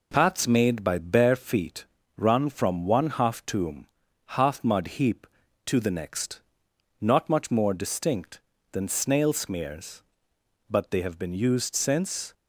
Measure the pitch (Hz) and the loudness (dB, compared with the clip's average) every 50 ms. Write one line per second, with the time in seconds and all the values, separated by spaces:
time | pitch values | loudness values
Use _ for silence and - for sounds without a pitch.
0 | _ _ - 139 160 185 - - - 123 120 117 120 123 120 113 98 95 90 87 | _ _ 4 4 4 4 2 0 0 4 4 4 4 4 2 0 0 0 0 0
1 | 82 87 87 117 120 123 127 127 - - - 104 85 - _ - - _ _ _ | -2 2 4 6 6 6 4 2 -2 -4 -4 -4 -4 -4 _ -16 -18 _ _ _
2 | _ _ _ - 101 110 113 131 143 147 - - 123 95 90 90 87 92 110 127 | _ _ _ 0 2 2 4 4 0 -2 -2 0 0 0 0 0 0 2 2 2
3 | 156 156 - - 123 113 117 - _ - - 104 87 80 73 69 - _ _ _ | 2 0 0 0 0 0 0 -4 _ -4 -2 -2 -2 -4 -6 -12 -18 _ _ _
4 | _ _ _ _ _ - - - 131 143 135 - - 117 104 95 85 82 - - | _ _ _ _ _ -8 0 2 2 2 0 0 0 0 0 0 -2 -4 -4 -2
5 | 143 117 98 _ - _ _ _ _ _ _ _ _ - - 123 107 107 90 85 | 0 0 0 _ -10 _ _ _ _ _ _ _ _ -2 -2 0 0 0 -4 -4
6 | 76 - - - - - - - _ _ _ _ _ _ _ _ _ _ _ _ | -6 -8 -10 -10 -10 -10 -12 -18 _ _ _ _ _ _ _ _ _ _ _ _
7 | 110 107 127 160 - - 160 151 - - 123 113 107 101 98 87 98 - - - | 2 4 4 2 2 0 -2 -2 0 0 0 2 2 0 0 -2 -4 -6 -6 -4
8 | - 170 135 92 82 _ - - _ _ _ _ _ _ - 95 98 95 - - | -2 -2 -2 -2 -6 _ -20 -20 _ _ _ _ _ _ -6 -6 -4 -4 -4 -4
9 | - 135 135 143 151 151 147 - - - 98 87 80 71 73 82 - - - - | 0 0 2 2 2 0 0 -2 -6 -6 -6 -6 -6 -8 -10 -12 -14 -18 -18 -20
10 | _ _ _ _ _ _ _ _ _ _ _ _ _ _ 107 104 - _ - 92 | _ _ _ _ _ _ _ _ _ _ _ _ _ _ 0 0 0 _ -2 -2
11 | 87 92 82 82 92 90 90 92 117 127 127 123 - - - - - 135 139 160 | -2 -2 -6 -6 -6 -6 -2 0 0 2 0 0 -2 -4 -4 -4 0 0 0 0
12 | 190 - - - - - _ _ _ | -2 -4 -6 -10 -10 -12 _ _ _